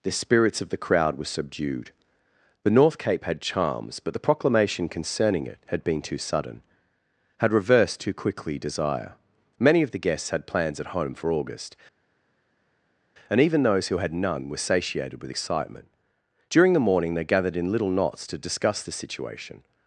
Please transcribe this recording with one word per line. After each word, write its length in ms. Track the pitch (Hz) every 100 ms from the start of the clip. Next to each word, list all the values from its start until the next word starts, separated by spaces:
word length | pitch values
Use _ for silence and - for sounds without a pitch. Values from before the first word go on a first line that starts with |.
The 80 | 95
spirits 500 | - - 117 110 -
of 80 | 92
the 120 | -
crowd 360 | - 90 78 69
were 60 |
subdued. 640 | 73 - 71 69 73 64 55 _ _ _ _ _ _ _
The 80 | 104
North 260 | 110 156 156
Cape 260 | 117 90
had 160 | 90 78
charms, 600 | - 95 82 58 55 -
but 140 | -
the 60 | -
proclamation 680 | - 151 147 113 104 - 85
concerning 560 | 87 78 - 110 90
it 140 | 62 - -
had 160 | 87
been 180 | 87 78
too 160 | - 71
sudden 440 | - 78 65 58 _ _ _ _ _ _ _ _
had 160 | 110
reversed 460 | 107 95 123 92 -
too 140 | -
quickly 460 | - 104 - - 71
desire. 560 | 76 76 76 65 50 - _ _ _ _
Many 240 | 127 170
of 80 | 139
the 80 | 95
guests 320 | 90 78 -
had 160 | 82
plans 340 | - 92 80 73
at 80 | 76
home 280 | 90 71
for 160 | 65 80
August, 440 | 80 62 57 - - - _ _ _ _ _ _ _ _ _ _ _ _ _ _
and 100 | 107
even 220 | 160 156
those 260 | 123 95 -
who 100 | 90
had 140 | 87
none 380 | 85 95 73 67
were 60 | 71
satiated 680 | - 92 - 78 67 62
with 80 | 64
excitement. 600 | - - 82 - 62 - _ _ _ _ _ _
During 220 | 156 185
the 80 | 170
morning 360 | 110 92 82
they 100 | 85
gathered 320 | 80 95 92 85
in 160 | 87
little 160 | 113 98
knots 360 | 92 87 - -
to 100 | 82
discuss 460 | 85 - - 101
the 100 | -
situation. 680 | - - - 62 55 - - _ _